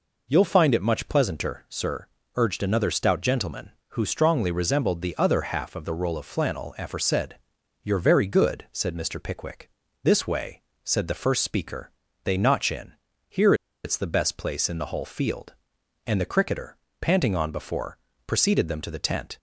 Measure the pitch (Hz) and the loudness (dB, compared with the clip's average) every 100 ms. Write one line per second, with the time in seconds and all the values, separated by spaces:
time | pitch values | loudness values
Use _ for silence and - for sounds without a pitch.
0 | _ _ _ 147 202 185 160 113 104 113 | _ _ _ 4 6 6 6 4 2 0
1 | - 143 113 80 76 65 _ - 87 71 | 2 0 2 -2 -6 -6 _ -6 -4 -4
2 | - _ _ - 113 - 95 110 98 - | -10 _ _ -2 -2 0 0 2 2 2
3 | 104 90 104 131 87 69 - _ _ - | 2 2 0 -2 -4 -8 -14 _ _ -4
4 | 107 - 156 156 92 85 90 143 113 85 | -2 2 2 4 2 0 2 2 2 0
5 | 87 - 175 98 - 76 - 85 80 82 | -2 0 2 2 0 -6 -6 -8 -6 -2
6 | 87 80 71 - 143 69 80 - 85 - | -2 -2 -4 -2 -2 -2 -8 -10 -8 -4
7 | - 143 69 - _ _ _ _ 104 98 | 0 0 -2 -12 _ _ _ _ -2 2
8 | 104 165 98 185 151 85 - - 92 85 | 4 4 4 2 2 0 -10 -4 -4 -2
9 | 82 78 - 90 69 - - _ _ _ | -6 -6 -6 -8 -8 -12 -20 _ _ _
10 | 147 202 - 76 - - _ _ - 110 | 2 2 2 -2 -4 -14 _ _ -2 -2
11 | 85 - 131 127 - 101 82 65 55 _ | -2 -2 0 0 -2 -4 -4 -10 -12 _
12 | _ _ 95 95 117 135 - 67 - _ | _ _ -2 2 2 2 -2 -4 -10 _
13 | _ _ _ - 208 135 _ _ - - | _ _ _ 2 4 4 _ _ -8 -4
14 | 90 90 82 - - 73 - 82 73 80 | 0 0 0 -4 -6 -2 -4 -4 -4 -6
15 | 69 - 135 62 - _ _ _ _ _ | -6 -4 -2 -2 -10 _ _ _ _ _
16 | - 104 87 - - 67 64 - _ _ | -2 0 2 0 0 -4 -6 -16 _ _
17 | - 139 120 90 78 78 - 76 52 - | 0 2 2 2 0 -4 -4 -4 -4 -12
18 | _ _ - 113 - 175 82 78 80 80 | _ _ -4 0 2 2 0 -4 -4 -6
19 | - 90 - - | -4 -4 -6 -16